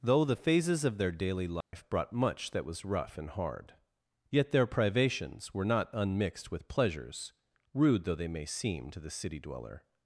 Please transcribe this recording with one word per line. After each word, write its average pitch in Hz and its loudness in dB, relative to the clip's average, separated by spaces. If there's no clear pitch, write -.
Though 135 6
the 131 2
phases 165 2
of 117 0
their 98 2
daily 92 -2
life - -8
brought 87 0
much 120 -2
that 76 -2
was 82 -8
rough 95 -2
and 78 -8
hard, 78 -6
yet 139 2
their 131 4
privations 110 0
were 95 0
not 110 2
unmixed 101 0
with - -6
pleasures, 78 -2
rude 131 6
though 87 2
they 82 -4
may 80 -4
seem 73 -4
to 90 -10
the 78 -10
city 80 -6
dweller. 60 -10